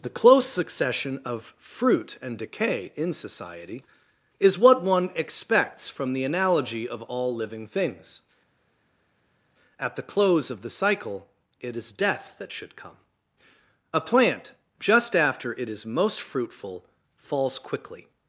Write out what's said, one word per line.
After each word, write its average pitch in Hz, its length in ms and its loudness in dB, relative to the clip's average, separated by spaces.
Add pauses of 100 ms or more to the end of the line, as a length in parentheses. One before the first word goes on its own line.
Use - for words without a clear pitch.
The 127 80 -8
close 254 380 8
succession 135 800 -2
of 120 320 -8
fruit - 640 0
and 120 160 -10
decay 117 580 -4
in 165 160 -4
society 90 720 -8 (560)
is 190 180 6
what 247 240 8
one 185 320 2
expects - 760 -2
from 131 240 -4
the 131 100 -2
analogy 139 640 0
of 117 160 -10
all 123 300 -4
living 110 320 -8
things: 135 560 -6 (1600)
at 131 200 -6
the 131 100 -10
close 185 420 2
of 104 120 -8
the 113 80 -10
cycle 147 580 -2 (320)
it 123 160 -10
is 117 160 -8
death - 460 -4
that 98 160 -12
should - 240 -12
come. 85 200 -20 (960)
A 160 80 0
plant, 214 520 2 (260)
just 226 380 4
after 135 380 0
it 120 140 -6
is 107 160 -10
most 156 360 -2
fruitful, 104 640 -8 (320)
falls 135 420 -2
quickly. - 520 -10 (180)